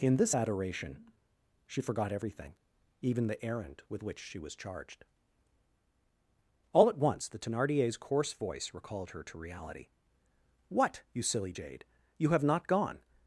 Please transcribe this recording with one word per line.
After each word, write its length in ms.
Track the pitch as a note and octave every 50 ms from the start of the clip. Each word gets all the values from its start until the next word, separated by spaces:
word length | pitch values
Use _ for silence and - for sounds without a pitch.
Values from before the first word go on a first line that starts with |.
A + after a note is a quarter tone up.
In 140 | C3+ C3 C3
this 200 | C3 A#3 -
adoration 760 | - B2+ A2 A2 G#2 F#2+ F#2+ F#2 F2+ - - D2+ - - - - _ _ _ _ _ _ _ _ _ _ _
she 140 | - - C3+
forgot 320 | - - A2+ A2+ G#2+ G2
everything, 420 | G2+ G2+ - G#2+ - - D2+ D2+ - _ _ _ _ _ _ _ _ _
even 240 | - B2+ A#2+ A#2+ A#2+
the 180 | G#2+ A2 - -
errand 380 | A2+ A#2 A#2 G2 C#2 C#2 - - _
with 120 | G2+ G2
which 200 | G#2+ G#2 F2+ -
she 180 | - - - F#2+
was 160 | D#2 D2 -
charged. 480 | - - G2+ F#2 D#2+ - - - _ - _ _ _ _ _ _ _ _ _ _ _ _ _ _ _ _ _ _ _ _ _ _ _ _ _ _ _ _ _ _ _ _ _
All 180 | - E3 F3+ E3+
at 80 | -
once 300 | D3 C#3 D3 G2+ - -
the 100 | - -
Thénardier's 600 | G#2+ - A#2+ A2+ A#2 C3+ D3 D3 C#3+ B2+ A#2 A2+
coarse 360 | - - - C#3 C#3+ D3 -
voice 400 | - _ A2+ F#2+ D2+ - - -
recalled 380 | - F2 - - G#2+ G2 F#2 -
her 140 | - E2 D2+
to 120 | - -
reality: 520 | E2 E2 E2 F2 F2 E2 D#2 D2+ D2 B1+ _ _ _ _ _ _ _ _ _ _ _ _ _ _ _ _ _
"What, 340 | F#3 A3+ C4+ G#3 - - - _ _
you 80 | B2
silly 320 | A2+ - - A2+ G2 F#2
jade! 340 | E2+ - E2 C#2+ C2+ - - _ _ _ _ _ _
you 140 | _ D#3+ D3
have 120 | E3+ D#3 C#3+
not 240 | C#3+ D3+ E3+ -
gone? 380 | - F#3 G3 G3 - - - _ _ _ _ _